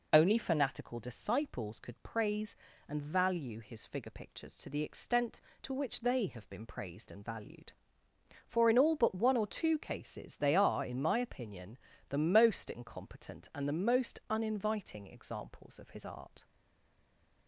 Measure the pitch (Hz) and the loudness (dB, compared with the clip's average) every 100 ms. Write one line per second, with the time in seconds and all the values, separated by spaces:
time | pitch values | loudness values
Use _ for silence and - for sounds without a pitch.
0 | _ 156 175 226 - 151 139 - - 120 | _ 6 6 2 2 2 2 0 -8 -8
1 | 123 - - 240 294 - 107 - - - | -2 0 2 0 0 -4 -4 -4 -8 -12
2 | - 226 214 214 214 - - - - 147 | -6 -2 0 0 -4 -8 -16 -20 -6 -4
3 | 147 180 185 180 131 110 - 113 - 139 | 0 0 2 0 -4 -8 -6 -6 -4 -6
4 | 113 - - - - - - 147 151 - | -6 -12 -12 -12 -8 -8 -4 -2 0 0
5 | - 240 240 - - _ - 262 277 - | 2 2 0 -6 -14 _ -6 -4 -2 0
6 | 240 254 185 117 - 95 113 - 95 87 | 0 2 0 -4 -10 -10 -8 -8 -8 -8
7 | - 90 101 113 104 - - - _ _ | -10 -8 -6 -8 -8 -14 -16 -20 _ _
8 | _ _ _ - _ 233 233 240 311 311 | _ _ _ -20 _ 2 6 6 6 6
9 | 233 180 240 254 208 - 320 311 - 98 | 2 4 4 4 2 0 2 2 0 -6
10 | - - - - 143 165 185 113 120 123 | -4 -8 -6 0 4 4 4 2 -2 0
11 | 151 226 247 - 110 98 90 120 - - | 0 0 -2 -6 -8 -8 -10 -14 -18 -20
12 | _ 143 156 208 233 - - - 120 - | _ 0 6 8 8 4 -2 -4 -8 -10
13 | 95 - - 92 - 147 139 156 208 254 | -10 -12 -12 -12 -10 -2 0 2 2 2
14 | 247 - _ 220 220 214 214 220 - 104 | 2 -4 _ -2 -2 -2 -2 -2 -4 -6
15 | 101 120 - 110 117 - - - - 107 | -12 -8 -6 -6 -6 -14 -10 -10 -10 -8
16 | - - - - - _ _ _ _ _ | -8 -8 -8 -10 -12 _ _ _ _ _
17 | _ _ _ _ | _ _ _ _